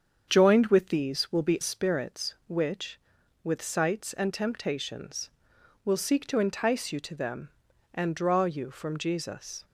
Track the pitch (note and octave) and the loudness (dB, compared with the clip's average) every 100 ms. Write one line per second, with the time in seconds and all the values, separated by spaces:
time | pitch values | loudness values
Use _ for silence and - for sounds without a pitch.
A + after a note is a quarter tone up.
0 | _ _ _ F#3+ F#3+ A3 A3 F#3+ F#3 D#3 | _ _ _ 6 8 8 8 4 4 -2
1 | C3+ C3+ - E3+ D#3+ E3 - - F#3 D#3 | -2 -4 -2 0 2 0 -2 -2 -2 0
2 | A#2+ - - - _ E3+ D3+ F#3 - - | -4 -6 -8 -8 _ -2 -2 -2 -10 -14
3 | _ _ _ _ D#3+ D#3+ - - D#3+ G#3+ | _ _ _ _ -4 -4 -2 0 0 -2
4 | - - G3 - G#3+ A#3 F#3 C#3+ - A#2+ | -8 -4 -4 -2 -6 -4 -6 -4 -6 -10
5 | - - - _ _ _ _ _ - F#3+ | -12 -12 -12 _ _ _ _ _ -2 -2
6 | - C#4+ - B3 G3+ - A3+ B3 - D3 | 2 0 2 0 0 0 0 0 -4 -8
7 | - D3 B2 C3 D3 _ _ _ _ - | -8 -6 -6 -6 -12 _ _ _ _ -4
8 | F3 D#3+ F3 F3+ F#3 D3 B2+ - D#3 D#3 | -4 0 2 2 2 -2 -8 -8 -6 -4
9 | E3+ E3+ A2 G#2 - - - | -2 -4 -6 -10 -12 -16 -16